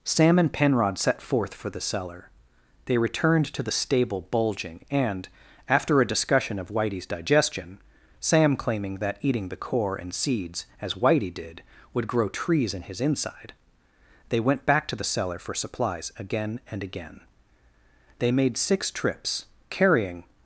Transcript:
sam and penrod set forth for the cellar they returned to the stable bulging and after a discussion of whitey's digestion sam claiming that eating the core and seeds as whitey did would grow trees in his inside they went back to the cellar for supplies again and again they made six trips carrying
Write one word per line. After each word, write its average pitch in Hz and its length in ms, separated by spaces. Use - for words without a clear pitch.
sam 165 360
and 170 120
penrod 120 460
set - 240
forth 107 320
for - 160
the 92 120
cellar 92 480
they 123 120
returned 156 560
to 135 100
the 113 80
stable 110 500
bulging 98 680
and 107 400
after 139 320
a 117 60
discussion - 500
of 92 140
whitey's 104 340
digestion 90 760
sam 156 320
claiming 101 420
that 101 240
eating 117 280
the 92 60
core 101 400
and 90 180
seeds 95 520
as 92 160
whitey 110 380
did - 300
would 117 140
grow 113 220
trees 147 440
in 90 100
his 95 180
inside - 520
they 117 100
went 131 260
back 151 220
to - 80
the 104 80
cellar 92 340
for - 160
supplies 95 640
again 107 440
and 101 120
again 92 380
they 123 140
made 131 260
six - 320
trips - 560
carrying 104 540